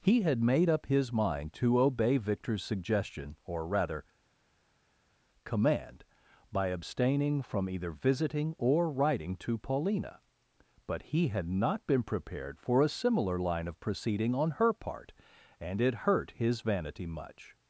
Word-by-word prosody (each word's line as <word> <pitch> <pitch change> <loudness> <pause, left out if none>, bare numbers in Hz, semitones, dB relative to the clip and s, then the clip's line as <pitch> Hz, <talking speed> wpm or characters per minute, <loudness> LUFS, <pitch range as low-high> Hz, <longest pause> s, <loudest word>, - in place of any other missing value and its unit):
He 225 +6 +5
had 145 - +2
made 130 +9 +5
up 155 -2 +2
his 135 -3 +2
mind 80 -9 -1
to 125 0 +3
obey 130 -1 +4
Victor's 105 -3 -2
suggestion, 90 -7 -3
or 85 -2 -5
rather, 100 +3 -1 1.4
command, - - 0 0.5
by 95 -1 0
abstaining 135 - 0
from 100 -6 -3
either 90 -2 -5
visiting 150 - 0
or 155 +7 +3
writing 135 - 0
to 115 -1 -3
Paulina; 145 - -2 0.7
but - - -4
he 165 -2 +3
had 95 -5 -3
not 115 - 0
been 135 -5 +3
prepared 70 -8 -6
for 125 +2 +3
a 150 - +5
similar 135 - +1
line 85 -1 -1
of 80 -1 -10
proceeding 110 +3 -1
on 155 +4 +1
her 225 +9 +4
part, - - -11 0.4
and 90 +5 -6
it 125 0 +1
hurt 200 -1 +2
his 115 0 0
vanity 90 -6 -3
much. 80 -2 -11
115 Hz, 145 wpm, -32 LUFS, 95-145 Hz, 1.4 s, He